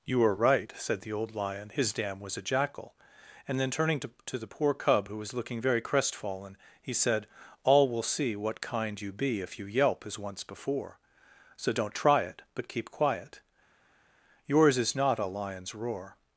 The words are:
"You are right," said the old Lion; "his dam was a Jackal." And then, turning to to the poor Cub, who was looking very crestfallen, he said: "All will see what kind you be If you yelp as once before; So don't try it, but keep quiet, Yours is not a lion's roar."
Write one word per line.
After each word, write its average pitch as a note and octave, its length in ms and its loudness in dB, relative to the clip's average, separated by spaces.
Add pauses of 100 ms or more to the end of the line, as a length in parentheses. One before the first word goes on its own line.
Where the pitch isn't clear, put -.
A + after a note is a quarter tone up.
"You B2+ 200 4
are G#2+ 100 6
right," A2+ 440 2
said G2+ 240 -4
the G#2+ 120 -8
old G#2+ 220 -4
Lion; G2+ 340 -4
"his A#2+ 240 -2
dam G2 260 -4
was G2 160 -8
a G2 60 -8
Jackal." - 540 -4 (520)
And C3 120 -2
then, C3+ 100 0
turning D#3 300 0
to A#2+ 100 -8 (160)
to - 140 -6
the G#2+ 80 -8
poor C#3+ 280 0
Cub, G#2 360 2
who G#2+ 80 -6
was G#2+ 160 -8
looking A#2+ 260 -4
very A#2+ 220 0
crestfallen, G2 720 -4 (260)
he B2 120 -8
said: A2 340 0 (360)
"All C#3 260 6
will A#2 120 -2
see B2 320 -2
what G#2 280 -4
kind A2 400 -4
you G2+ 100 -6
be A2+ 300 -2
If - 180 -10
you G2+ 60 -8
yelp A#2 400 2
as G#2 120 -10
once G2+ 240 -10
before; G#2 580 -6 (580)
So A#2+ 160 0
don't G#2+ 200 -2
try C#3+ 280 4
it, F#2 220 -8 (100)
but - 160 -6
keep - 200 -6
quiet, A#2 520 -2 (1040)
Yours C#3+ 320 8
is A#2 160 0
not C3+ 240 2
a G#2 80 -2
lion's F#2+ 480 -6
roar." G#2 420 -6 (200)